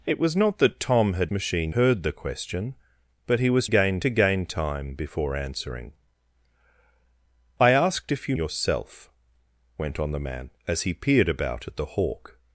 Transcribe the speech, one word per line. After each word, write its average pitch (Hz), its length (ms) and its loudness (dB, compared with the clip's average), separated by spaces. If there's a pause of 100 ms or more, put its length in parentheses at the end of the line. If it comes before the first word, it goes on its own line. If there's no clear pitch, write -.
It 165 120 -2
was 165 180 0
not 208 220 2
that 127 220 2
Tom 110 340 2
had 87 180 0
machine 85 440 -2
heard 120 300 2
the 78 80 0
question, 90 640 -6 (500)
but 120 140 2
he 127 100 2
was 127 180 2
gain 98 360 4
to 135 100 0
gain 98 360 2
time 71 480 -4
before 71 420 -4
answering. 65 580 -8 (1700)
"I 123 120 8
asked 156 400 2
if 135 180 -4
you 131 60 0
yourself," - 760 -4 (680)
went 73 220 -4
on 76 120 -2
the 73 80 -4
man, 65 300 -8 (160)
as 82 160 -2
he 90 120 -2
peered 123 340 2
about 69 400 -4
at - 80 -14
the 76 100 -4
Hawk. - 520 -6 (160)